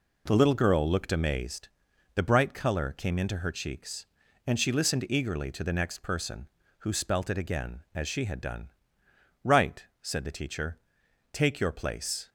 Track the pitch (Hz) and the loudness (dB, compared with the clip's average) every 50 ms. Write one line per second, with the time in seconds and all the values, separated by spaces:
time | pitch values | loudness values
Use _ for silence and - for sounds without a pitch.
0 | _ _ _ _ _ - 110 107 139 143 135 120 127 104 92 78 76 80 87 98 | _ _ _ _ _ 4 6 8 8 6 6 4 6 6 6 6 4 4 2 0
1 | - - 95 82 80 78 71 64 62 62 - - - - _ _ _ _ _ _ | 0 0 -2 0 0 0 0 -2 -4 -8 -10 -14 -16 -20 _ _ _ _ _ _
2 | _ _ _ 104 87 - 120 123 139 135 - - - 127 104 87 71 67 69 - | _ _ _ -4 2 4 4 4 4 2 -4 -2 -2 0 0 0 -2 -4 -6 -4
3 | - 95 87 90 95 98 101 87 87 87 - - - 76 65 - - - - - | -4 -2 0 0 -2 -2 -4 -4 -4 -4 -4 -4 -8 -8 -8 -8 -10 -12 -12 -12
4 | - _ _ _ _ _ _ _ _ - 123 117 - 135 123 143 156 151 - 131 | -14 _ _ _ _ _ _ _ _ -2 0 0 0 0 0 2 2 2 0 0
5 | - - 120 143 135 110 87 73 71 67 - - 80 90 85 87 85 - - - | 0 0 0 0 0 0 -2 -2 -4 -4 -6 -4 -2 0 2 0 0 -2 -4 -10
6 | - - 92 82 - - 53 55 67 - _ _ _ _ _ _ - 110 107 - | -6 -4 -4 -4 -4 -6 -8 -10 -14 -16 _ _ _ _ _ _ -4 -2 -2 -2
7 | - - 98 90 92 - 98 95 87 - 85 73 62 60 60 62 - _ _ 80 | 0 0 0 0 0 -2 -2 -4 -2 -2 -4 -4 -4 -6 -10 -12 -16 _ _ -6
8 | 76 - - - 131 101 80 65 - 67 58 58 60 - _ _ _ _ _ _ | -4 -4 -2 -4 -4 -4 -4 -6 -6 -8 -8 -8 -12 -14 _ _ _ _ _ _
9 | _ _ _ _ _ _ _ _ _ 120 143 139 92 65 - - - _ _ _ | _ _ _ _ _ _ _ _ _ 4 6 6 6 4 -2 -12 -20 _ _ _
10 | - - - 85 67 73 - - 76 71 - - 78 78 78 _ _ _ _ _ | -10 -4 -4 -4 -4 -4 -6 -6 -8 -8 -4 -4 -4 -4 -6 _ _ _ _ _
11 | _ _ _ _ _ _ - - 147 147 139 - 101 85 - - - 69 57 58 | _ _ _ _ _ _ -2 0 0 0 2 2 -2 -2 -2 -2 -6 -6 -6 -4
12 | - - - - - _ | -6 -6 -6 -8 -8 _